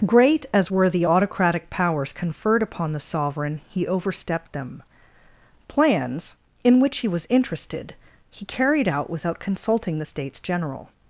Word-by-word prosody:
Great 260 +7 +6
as 195 -2 +2
were 190 0 +4
the 175 -1 +1
autocratic 175 -1 +2
powers 160 -6 -1
conferred 215 +6 0
upon 165 -7 -4
the 150 - -5
sovereign, 150 -1 -3
he 180 -2 -3
overstepped 180 -3 -3
them. 135 -3 -9 0.9
Plans, 170 - +1 0.3
in 245 +1 +7
which 275 +1 +3
he 230 - -1
was 170 -3 -3
interested, 255 +2 -1 0.4
he 200 - -13
carried 265 +5 +2
out 145 +3 -1
without 165 0 -4
consulting 195 -3 -1
the 155 - -4
States 145 -2 -6
General. 165 -7 -5
175 Hz, 145 wpm, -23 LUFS, 155-220 Hz, 0.9 s, in